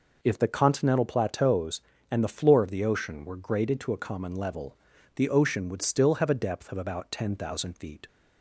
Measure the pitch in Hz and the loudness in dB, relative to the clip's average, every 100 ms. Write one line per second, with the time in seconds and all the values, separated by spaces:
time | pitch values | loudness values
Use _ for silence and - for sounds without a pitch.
0 | _ _ 123 - 113 - 143 143 139 131 | _ _ -2 2 -2 4 4 4 2 2
1 | 117 123 107 - 135 98 80 - _ _ | 0 0 -2 2 2 2 -2 -8 _ _
2 | _ 117 110 - 151 139 92 95 107 107 | _ -2 -2 2 6 6 6 -2 0 -2
3 | - 76 78 92 - 107 117 135 - 101 | -4 -10 -12 -12 -4 -2 0 -2 -4 -6
4 | - 90 92 92 98 82 69 _ _ _ | -6 -6 -6 -4 -6 -6 -12 _ _ _
5 | _ - 135 139 151 - 90 98 - - | _ -4 2 4 2 0 -6 -6 -4 2
6 | 139 156 143 139 98 90 - 95 92 90 | 2 2 0 0 -2 -4 -8 -8 -6 -8
7 | - - 107 98 82 85 90 87 80 76 | -8 -6 -4 -4 -6 -6 -8 -10 -14 -14
8 | - _ _ _ | -20 _ _ _